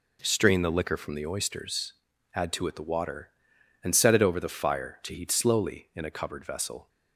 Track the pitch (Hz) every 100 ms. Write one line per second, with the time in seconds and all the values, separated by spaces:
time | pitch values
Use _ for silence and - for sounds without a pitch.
0 | _ _ - - 107 92 87 85 - 80
1 | - 73 76 101 - - - - - _
2 | _ _ _ 98 85 - 87 - 80 82
3 | 82 71 76 _ _ _ _ _ 92 -
4 | 120 110 98 87 82 - 76 69 65 -
5 | - 82 87 - 120 113 85 73 _ 87
6 | 80 - 82 71 - 67 - 62 - _
7 | _